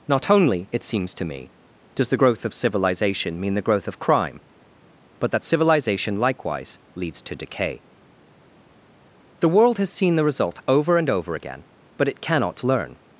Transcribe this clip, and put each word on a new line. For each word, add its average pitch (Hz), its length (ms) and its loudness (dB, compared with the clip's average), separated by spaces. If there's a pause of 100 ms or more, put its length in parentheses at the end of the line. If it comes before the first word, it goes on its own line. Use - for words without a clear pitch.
Not 139 220 0
only, 135 420 4
it 117 120 -4
seems 92 320 -2
to 92 100 -6
me, 67 260 -10 (440)
does 127 140 0
the 135 80 2
growth 123 320 2
of 107 80 -4
civilization 95 840 0
mean 98 160 -2
the 101 60 0
growth 104 260 0
of 101 120 -10
crime, 92 420 0 (800)
but 123 120 -2
that - 140 -2
civilization 147 760 2
likewise 85 600 -4 (160)
leads 87 280 -6
to - 120 -10
decay. 76 460 -6 (1600)
The 170 100 2
world 214 280 4
has 202 140 -2
seen 180 240 2
the 156 100 2
result 120 420 -2
over 151 300 4
and 165 120 0
over 85 260 -2
again, 76 320 -10 (320)
but - 100 2
it - 140 -6
cannot 131 420 -2
learn. 107 360 -2 (200)